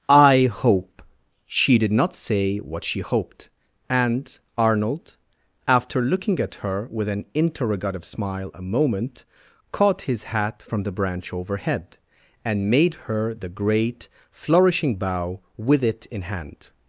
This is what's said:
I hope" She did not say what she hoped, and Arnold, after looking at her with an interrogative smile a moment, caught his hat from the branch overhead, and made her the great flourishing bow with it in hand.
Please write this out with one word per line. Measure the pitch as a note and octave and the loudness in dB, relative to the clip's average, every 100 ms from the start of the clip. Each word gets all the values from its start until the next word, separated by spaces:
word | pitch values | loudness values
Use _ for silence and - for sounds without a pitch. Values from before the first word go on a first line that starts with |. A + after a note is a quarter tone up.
| - | 6
I | C#3+ C#3+ C3+ | 8 8 6
hope" | B2+ - B2 F#2+ - - - _ _ _ _ | 2 2 2 2 0 -20 -20 _ _ _ _
She | - - A#2 | -2 4 4
did | G#2+ | 4
not | G#2+ F3 | 2 0
say | - - G2+ G2 G2+ | -4 -2 0 0 -2
what | C#2 E2 | -6 -8
she | - G2 | -6 -6
hoped, | - A#2 - - - _ _ _ _ | -2 -2 -2 -12 -20 _ _ _ _
and | B2+ B2 A#2+ D3+ - _ - | 0 2 -2 -4 -20 _ 0
Arnold, | A2+ G#2+ G#2 D#3 - - _ _ _ _ - | 2 2 0 -4 -10 -20 _ _ _ _ 2
after | B2+ - C3 | 2 2 -2
looking | B2 F#3 - F3+ | 0 -2 0 -2
at | G2 | -2
her | - G2+ G2 A2+ | -4 -4 -4 -4
with | A2+ G#2 | -4 -2
an | G2+ - | -2 -2
interrogative | D3+ E3 D#3+ A#2 G2+ G2+ F#2 | 0 0 0 -2 0 -2 -6
smile | - - G2+ F#2+ F#2+ | -10 -6 -4 -4 -8
a | - | -8
moment, | F#2 A2+ D3 G2 A#2+ - _ _ _ _ _ | -4 0 0 0 -4 -8 _ _ _ _ _
caught | - G3+ F#3+ | 0 0 0
his | - A#2 | -4 -6
hat | - A2 G#2 - | -2 -2 -2 -6
from | - G#2+ | -6 -4
the | G2 | -4
branch | F#2+ F#2+ F#2 - | -2 -2 -4 -6
overhead, | F2+ F#2 G2 - A2+ E2+ - _ _ _ _ | -8 -4 -4 -2 -4 -6 -20 _ _ _ _
and | A#2 G#2 G2+ | -4 -2 2
made | B2 E3+ - - | 2 2 -2 -6
her | G#2+ A2 | -4 -4
the | A2 F2+ | -6 -10
great | F#2 G2+ A2 A2+ A#2+ - _ _ | -2 0 2 0 -4 -20 _ _
flourishing | _ - E3+ F#3 E3 D3 F#2+ | _ 2 4 4 2 -2 0
bow | F#2+ F#2 F2 F#2 _ - | -2 -2 -4 -6 _ -6
with | A2+ C#3+ | 0 2
it | A#2+ G#2+ - | 2 -2 -10
in | G#2+ | -10
hand. | F2 F#2+ D2+ D2+ - _ | -6 -8 -8 -16 -20 _